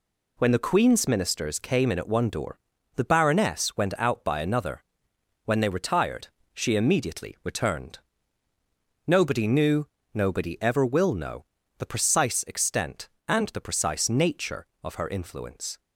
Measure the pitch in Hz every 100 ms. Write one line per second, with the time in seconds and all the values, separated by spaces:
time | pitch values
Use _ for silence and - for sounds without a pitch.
0 | _ _ _ _ 123 120 - 190 247 233
1 | - 110 90 - 76 - - 127 127 87
2 | - 113 117 78 65 - _ _ _ -
3 | 120 165 151 165 147 80 - - 101 -
4 | 120 - - 76 82 120 87 64 _ _
5 | _ _ _ _ - 110 107 90 - 175
6 | 90 60 - _ _ - - 107 117 180
7 | 85 - - - 90 - 120 76 65 -
8 | _ _ _ _ _ _ _ _ _ _
9 | - 180 160 120 107 139 151 151 147 _
10 | _ 107 98 92 82 - 113 139 131 143
11 | 190 98 69 60 _ _ _ _ - -
12 | - 165 131 - - - - 117 76 -
13 | - _ - 220 214 - - - 117 -
14 | - 120 175 - - - - _ 80 -
15 | 85 95 87 69 60 - - - _